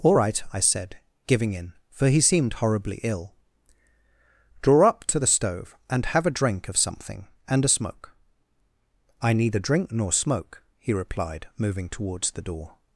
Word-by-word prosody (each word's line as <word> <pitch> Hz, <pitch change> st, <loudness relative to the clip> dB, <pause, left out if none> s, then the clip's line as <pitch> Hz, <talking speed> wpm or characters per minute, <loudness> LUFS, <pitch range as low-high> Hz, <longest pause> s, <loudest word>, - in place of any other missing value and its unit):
"All -, -, +6 dB
right," 105 Hz, +1 st, +2 dB
I 95 Hz, -, -6 dB
said, 95 Hz, 0 st, +2 dB, 0.3 s
giving 115 Hz, -5 st, +1 dB
in 90 Hz, -1 st, -12 dB, 0.2 s
(for 135 Hz, -, +1 dB
he 145 Hz, +4 st, +4 dB
seemed 140 Hz, -, +3 dB
horribly 105 Hz, -3 st, -2 dB
ill). 100 Hz, -4 st, -6 dB, 1.3 s
"Draw 145 Hz, +10 st, +7 dB
up 230 Hz, -, -2 dB
to 155 Hz, -, +2 dB
the 130 Hz, -4 st, -1 dB
stove 95 Hz, -6 st, +1 dB
and 125 Hz, -2 st, -2 dB
have 165 Hz, +2 st, 0 dB
a 155 Hz, -, 0 dB
drink 110 Hz, -9 st, -2 dB
of -, -, -9 dB
something 100 Hz, 0 st, -1 dB, 0.2 s
and 135 Hz, +1 st, +1 dB
a 140 Hz, -, +6 dB
smoke." -, -, -7 dB, 1.1 s
"I 115 Hz, 0 st, +2 dB
neither 110 Hz, -1 st, +1 dB
drink 150 Hz, -, -1 dB
nor 110 Hz, -6 st, -3 dB
smoke," -, -, -1 dB
he -, -, -4 dB
replied, 80 Hz, -4 st, -7 dB
moving 95 Hz, -5 st, -5 dB
towards 95 Hz, -2 st, -4 dB
the -, -, -12 dB
door. 80 Hz, -2 st, -12 dB
110 Hz, 165 wpm, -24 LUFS, 95-130 Hz, 1.3 s, Draw